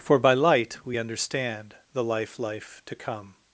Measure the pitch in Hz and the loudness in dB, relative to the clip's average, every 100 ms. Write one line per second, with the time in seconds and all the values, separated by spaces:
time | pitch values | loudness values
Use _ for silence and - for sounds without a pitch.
0 | - 143 131 127 165 139 113 - 127 117 | 4 6 6 4 4 4 2 -8 -8 -6
1 | 113 113 - 139 123 107 107 - _ 131 | -6 -6 -4 -4 -4 -8 -14 -20 _ -4
2 | 117 110 107 - 110 107 - - - 127 | -2 -2 -4 -6 -6 -6 -12 -18 -14 -10
3 | - 110 98 95 _ | -8 -10 -12 _ _